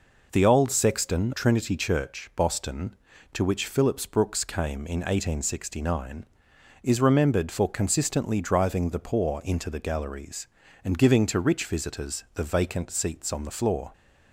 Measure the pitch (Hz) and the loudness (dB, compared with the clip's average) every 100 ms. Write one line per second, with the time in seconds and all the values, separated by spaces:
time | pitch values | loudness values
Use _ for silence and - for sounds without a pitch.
0 | _ _ _ 98 98 127 135 - 110 - | _ _ _ 4 6 6 4 2 2 2
1 | - 85 110 - 123 117 - 90 - 80 | -2 0 0 2 4 2 0 -4 0 0
2 | 67 - - - 85 - - 67 98 - | -2 -12 -12 0 0 0 -6 -6 -8 -10
3 | _ - - - 95 98 - - 135 - | _ -20 -14 -2 0 0 -2 2 2 0
4 | - 107 107 - - - 78 69 78 85 | -2 0 0 -2 -6 -4 -4 -4 -4 -4
5 | - 98 90 76 - - - 78 78 82 | 0 -2 0 -2 -4 -6 -8 -6 -2 -2
6 | 64 78 - _ _ _ - - - 120 | -6 -14 -16 _ _ _ -20 -6 0 4
7 | 131 139 147 104 82 - 101 - 98 - | 6 6 4 2 0 0 -2 0 0 0
8 | 143 143 - 107 85 92 95 92 85 85 | 0 -2 -2 -4 2 2 2 0 -2 -2
9 | - 117 82 73 - 85 - 73 82 78 | -2 -2 0 -4 -2 -4 -4 -6 -4 -4
10 | 73 69 71 - - _ - - 98 92 | -6 -10 -12 -14 -16 _ -20 -10 -4 4
11 | 127 123 107 95 107 170 - 82 - - | 6 6 4 2 0 -2 -2 -4 -4 -8
12 | 71 - - - 76 90 90 90 85 - | -8 -10 -10 -8 -2 0 0 -2 -6 -4
13 | 85 78 - 76 73 - 113 78 65 _ | -4 -6 -8 -6 -8 -2 -2 -2 -6 _
14 | _ _ _ | _ _ _